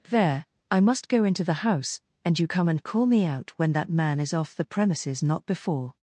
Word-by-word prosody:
There, 175 - +2 0.2
I - - +4
must 240 +7 +3
go 240 -3 +3
into 190 -2 +1
the 170 +2 -1
house, 185 - 0 0.2
and 170 -2 +2
you 170 -1 +2
come 175 +1 +1
and 155 -3 0
call 235 +3 +1
me 230 -6 +5
out 135 -6 -5
when 160 -2 +2
that 150 +4 -1
man 155 -3 +1
is 145 +2 -3
off 160 -1 -3
the 170 -3 -3
premises 160 -10 -1
not 155 +1 -1
before." 150 -9 -4
165 Hz, 225 wpm, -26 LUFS, 150-195 Hz, 0.2 s, me